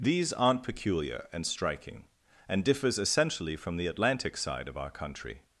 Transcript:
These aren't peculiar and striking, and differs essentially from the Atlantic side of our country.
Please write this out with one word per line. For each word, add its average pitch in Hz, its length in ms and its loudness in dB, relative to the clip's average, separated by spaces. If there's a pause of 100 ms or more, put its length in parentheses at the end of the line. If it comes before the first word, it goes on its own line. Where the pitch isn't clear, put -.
These 160 300 2
aren't 127 300 4
peculiar 78 680 0
and 82 140 -4
striking, - 600 -4 (440)
and 95 160 2
differs 135 320 4
essentially 101 580 2
from 85 220 -4
the 87 80 0
Atlantic 107 500 0
side 65 320 -4
of 65 80 -12
our 71 140 -6
country. 67 540 -10 (160)